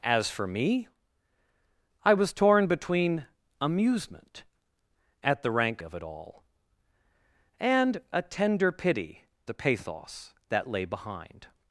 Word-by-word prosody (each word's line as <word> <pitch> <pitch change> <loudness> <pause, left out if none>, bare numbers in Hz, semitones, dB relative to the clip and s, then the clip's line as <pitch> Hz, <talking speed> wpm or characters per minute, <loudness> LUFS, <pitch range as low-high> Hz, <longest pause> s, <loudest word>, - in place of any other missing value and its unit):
As 115 -3 +2
for 100 - -5
me, 210 - -1 1.2
I 210 - +8
was 200 -3 +1
torn 205 -1 +6
between 175 -4 0 0.3
amusement 195 - -2 0.8
at 140 0 +1
the 120 - 0
rank 115 -3 0
of 85 +1 -14
it 85 - -10
all, 80 -1 -14 1.2
and 255 -4 +2
a 175 - -1
tender 195 +1 +1
pity 165 - -3 0.2
the - - -9
pathos - - -4
that - - -1
lay 95 -1 -3
behind! 90 - -11
175 Hz, 120 wpm, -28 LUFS, -, 1.2 s, I